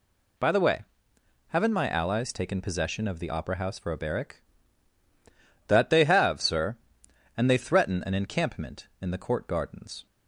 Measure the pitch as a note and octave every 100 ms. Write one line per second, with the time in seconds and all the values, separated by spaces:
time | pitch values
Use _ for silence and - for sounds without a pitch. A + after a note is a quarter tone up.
0 | _ _ _ _ C3+ G3 E3 D#2 - _
1 | _ _ _ _ _ E3 A3 G3+ C3+ E2
2 | E2+ G#2+ B2+ - F#2 F#2+ G2 F2 D#2+ -
3 | G#2+ E2+ E2+ D#2+ E2+ F#2 F#2+ - F2 D#2
4 | D#2 F2+ C#3+ - _ _ _ _ _ _
5 | _ _ _ _ _ _ - G#2 C3 D#3+
6 | D3 F#3+ A#2+ D2 - E2 E2+ A#2+ _ _
7 | - _ _ - B2+ B2+ - F3+ - F#2
8 | - F#2+ G2 - E3 - C#2+ - - _
9 | F#2+ F2+ - A#2+ - E2+ D2 - - -
10 | - _